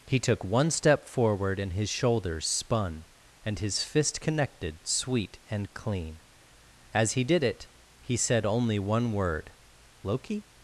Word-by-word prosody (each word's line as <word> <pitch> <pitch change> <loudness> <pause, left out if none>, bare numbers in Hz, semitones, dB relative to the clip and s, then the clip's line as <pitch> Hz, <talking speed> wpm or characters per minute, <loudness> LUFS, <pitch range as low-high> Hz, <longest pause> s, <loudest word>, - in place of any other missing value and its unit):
He 130 - +2
took 115 -2 +1
one 125 - +3
step 145 -1 +4
forward 100 -5 +1
and 100 -2 -4
his 105 +2 -2
shoulders 110 - 0
spun 90 -9 0 0.4
and 105 -2 -4
his 105 -1 0
fist 150 +5 +1
connected 130 - -2
sweet 120 -8 0
and 100 -2 -5
clean. 85 -7 -6 0.7
As 110 0 +3
he 130 +2 +1
did 175 +7 +3
it, - - -2 0.3
he 125 - -2
said 115 0 +3
only 110 0 +1
one 110 +4 0
word, 90 -7 -2 0.5
"Loki!" 210 - -4
110 Hz, 145 wpm, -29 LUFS, 100-125 Hz, 0.7 s, step